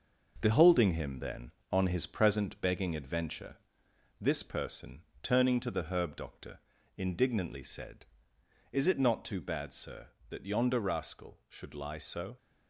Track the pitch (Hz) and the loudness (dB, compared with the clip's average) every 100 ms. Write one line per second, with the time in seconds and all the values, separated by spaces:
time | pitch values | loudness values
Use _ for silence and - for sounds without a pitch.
0 | _ _ _ - 107 113 175 165 104 82 | _ _ _ 0 2 8 8 8 4 2
1 | 73 67 65 57 60 _ _ 95 95 90 | -2 -4 -6 -8 -12 _ _ 2 2 0
2 | - - 107 104 101 - 90 92 92 80 | -4 2 4 4 0 -2 -2 0 -2 -4
3 | 67 85 80 - - - _ _ _ _ | -4 -4 -4 -8 -12 -16 _ _ _ _
4 | _ _ 104 156 - 82 67 - 60 67 | _ _ 0 0 -2 -4 -4 -6 -10 -14
5 | _ - - 123 127 123 123 92 78 90 | _ -14 0 2 4 2 0 -2 0 0
6 | 85 73 65 _ - - _ _ _ - | 0 -4 -12 _ -16 -18 _ _ _ -4
7 | 92 90 131 113 82 67 65 - 57 55 | -4 2 2 2 -2 -6 -8 -10 -10 -14
8 | - _ _ _ _ _ _ 139 151 139 | -20 _ _ _ _ _ _ 0 2 4
9 | 127 110 - 98 80 78 71 - - 58 | 2 2 -2 -6 -4 -4 -4 -6 -6 -10
10 | - _ - - 95 104 123 123 98 82 | -14 _ -12 -10 -2 0 2 0 0 -2
11 | - - - - _ - 73 71 71 78 | -4 -10 -14 -18 _ -14 -12 -8 -6 -6
12 | - 87 92 123 _ _ | -6 -6 -6 -10 _ _